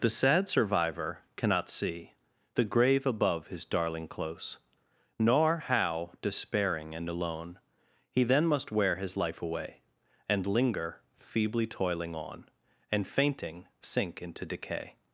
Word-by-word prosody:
The 115 - +4
sad 150 - +5
survivor 85 -7 +1
cannot - - +1
see 85 0 -1 0.4
The 120 - +3
grave 125 +5 +4
above 105 - +1
his - - -7
darling 80 -1 -1
close; 80 +1 -5 0.6
Nor 150 +9 +5
how, 85 - 0
despairing 80 -6 0
and 85 +1 -5
alone, 85 0 -5 0.5
He 125 0 +4
then 135 +6 +5
must 145 -8 +1
wear 100 -4 +3
his 95 -1 -5
life 85 -5 -2
away; 85 -1 -5 0.4
And 100 -2 +1
linger, 100 -6 +1
feebly 110 +1 -1
toiling 85 -5 -2
on, 80 -3 -9 0.4
And 105 -3 +1
fainting, 135 - -1
sink 85 - 0
into 85 -2 -8
decay. - - -6
95 Hz, 130 wpm, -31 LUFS, 85-120 Hz, 0.6 s, sad